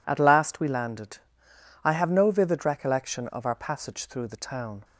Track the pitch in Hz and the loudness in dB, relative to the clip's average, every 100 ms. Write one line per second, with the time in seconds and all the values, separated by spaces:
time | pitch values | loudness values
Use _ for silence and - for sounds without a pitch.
0 | - 143 143 151 151 - 151 127 120 107 | -4 4 6 6 4 -4 -4 -2 -4 -8
1 | 104 - _ _ _ - - - 156 160 | -12 -16 _ _ _ -20 -20 -2 0 2
2 | 170 185 208 202 180 160 156 143 135 131 | 2 4 4 4 2 0 -2 -2 -2 -2
3 | - - 120 - 123 117 - 147 - - | -2 -8 -8 -6 -6 -6 -6 -8 -8 -12
4 | - 131 117 110 - 131 113 104 - | -10 -8 -8 -10 -10 -10 -10 -12 -18